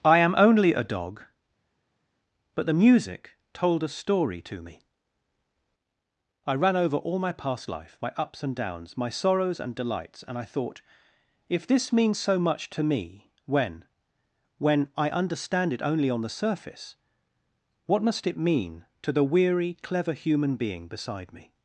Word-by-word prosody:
I 160 +1 +9
am 170 +1 +6
only 205 -4 +8
a 120 - -1
dog, 90 -1 -7 1.3
but - - -3
the 160 - +2
music 230 +8 +5 0.2
told 175 -2 +1
a 155 - -1
story 150 - -1
to 100 - -11
me. 85 -1 -18 1.6
I 135 - 0
ran 190 +6 +3
over 170 -5 +2
all 170 +5 -3
my 185 -1 -2
past 135 -8 -6
life, 80 0 -10
my - - -3
ups - - -5
and 135 -3 -4
downs, 90 -5 -8
my 120 -1 -2
sorrows 185 +7 0
and 120 -2 -7
delights 120 -2 -6
and 130 - -9
I 120 - -6
thought, - - -6 0.7
if 175 -1 -3
this 260 0 +2
means 225 -3 +3
so 195 -2 +1
much 165 -3 -1
to 155 - -4
me, 105 - -3 0.2
when 125 - -1 0.7
when 145 -1 +2
I 150 0 +1
understand 180 0 -1
it 120 - -5
only 145 -2 +1
on 120 -2 -2
the 115 - -6
surface, 215 - -5 0.9
what 210 +1 +2
must 230 -3 0
it 180 - -2
mean 100 - -1 0.2
to 150 - -2
the 145 -1 +3
weary, 175 +2 +2
clever 175 -3 -2
human 145 -2 0
being 95 -8 -6
beside - - -9
me. - - -22
155 Hz, 165 wpm, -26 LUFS, 120-180 Hz, 1.6 s, I